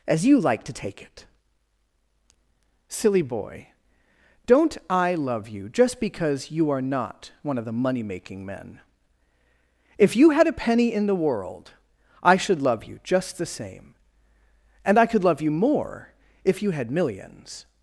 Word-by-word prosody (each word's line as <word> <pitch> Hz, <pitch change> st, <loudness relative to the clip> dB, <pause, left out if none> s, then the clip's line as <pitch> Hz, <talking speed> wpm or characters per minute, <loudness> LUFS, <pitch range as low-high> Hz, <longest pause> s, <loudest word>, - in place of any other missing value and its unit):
'As 160 Hz, +7 st, 0 dB
you 285 Hz, +1 st, +7 dB
like -, -, 0 dB
to -, -, -12 dB
take -, -, -11 dB
it. -, -, -22 dB, 1.6 s
Silly 200 Hz, -5 st, +1 dB
boy, 125 Hz, -7 st, -9 dB, 0.8 s
don't 295 Hz, +6 st, +4 dB
I 180 Hz, -1 st, +1 dB
love 120 Hz, -9 st, -5 dB
you 100 Hz, -3 st, -13 dB
just 250 Hz, -, +2 dB
because 155 Hz, -, -4 dB
you 160 Hz, -1 st, 0 dB
are 135 Hz, -2 st, -1 dB
not 130 Hz, -3 st, -6 dB
one 145 Hz, -4 st, -4 dB
of 115 Hz, -, -7 dB
the 120 Hz, -, -9 dB
money 125 Hz, 0 st, -2 dB
making 95 Hz, -1 st, -12 dB
men? 95 Hz, -1 st, -15 dB, 1.2 s
If 200 Hz, +1 st, +5 dB
you 320 Hz, +5 st, +9 dB
had 325 Hz, +2 st, +5 dB
a 320 Hz, -, +1 dB
penny 235 Hz, 0 st, +1 dB
in 210 Hz, -1 st, -1 dB
the 200 Hz, -, +1 dB
world, 160 Hz, -4 st, -5 dB, 0.5 s
I 180 Hz, +1 st, +7 dB
should 180 Hz, -5 st, -1 dB
love 115 Hz, -4 st, 0 dB
you -, -, -18 dB
just 185 Hz, 0 st, -2 dB
the 170 Hz, -, -5 dB
same; 115 Hz, -, -13 dB, 0.9 s
and 195 Hz, +4 st, +4 dB
I 230 Hz, -, +7 dB
could 220 Hz, -4 st, -1 dB
love 165 Hz, -5 st, +3 dB
you 155 Hz, -1 st, -1 dB
more 230 Hz, -, -2 dB, 0.3 s
if 190 Hz, +2 st, 0 dB
you 205 Hz, -, 0 dB
had 125 Hz, -8 st, -6 dB
millions. 150 Hz, -, -6 dB
170 Hz, 160 wpm, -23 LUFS, 130-210 Hz, 1.6 s, you